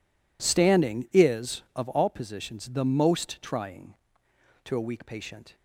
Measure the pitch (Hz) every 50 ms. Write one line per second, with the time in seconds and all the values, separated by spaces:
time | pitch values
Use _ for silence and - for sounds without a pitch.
0 | _ _ _ _ _ _ _ _ - - - 180 170 190 190 180 156 117 104 117
1 | 127 - - 190 175 139 117 110 120 123 - - _ _ _ 131 123 127 - 143
2 | 160 208 _ - 123 101 104 95 - - 113 104 - 127 123 139 131 131 131 143
3 | 147 165 175 - - - - - - - 139 120 101 98 87 98 95 - 101 _
4 | _ _ _ _ _ _ _ _ _ _ _ _ _ - 135 120 113 120 120 -
5 | - - 113 107 - - 113 107 110 - _ _